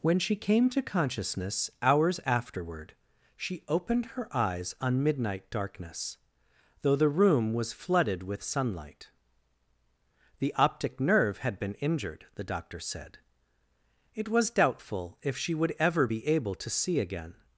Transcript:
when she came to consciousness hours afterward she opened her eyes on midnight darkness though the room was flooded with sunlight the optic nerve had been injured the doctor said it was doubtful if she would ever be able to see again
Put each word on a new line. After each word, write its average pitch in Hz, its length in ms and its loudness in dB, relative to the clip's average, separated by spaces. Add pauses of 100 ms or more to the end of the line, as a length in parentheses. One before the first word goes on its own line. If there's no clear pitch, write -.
when 165 160 4
she 202 180 0
came 220 360 4
to 277 100 0
consciousness 107 880 -2 (140)
hours 151 420 4
afterward 85 720 -4 (420)
she - 300 -8
opened 233 400 0
her - 280 -8
eyes 92 460 0
on 127 220 2
midnight 123 480 -2
darkness - 680 -6 (640)
though 139 140 4
the 151 140 4
room 143 440 4
was 117 200 -2
flooded 120 500 0
with 98 180 -6
sunlight 90 680 -6 (1300)
the 139 160 -2
optic - 440 2
nerve 139 400 2
had 110 200 -4
been 98 160 -4
injured 139 580 -4
the - 100 -8
doctor 87 360 -6
said - 400 -12 (960)
it 214 120 -6
was 226 220 2
doubtful 107 720 0
if 135 160 -4
she - 160 -4
would 160 240 0
ever 160 300 2
be 113 200 -4
able 139 300 0
to - 140 -10
see 160 320 -2
again 87 340 -6 (220)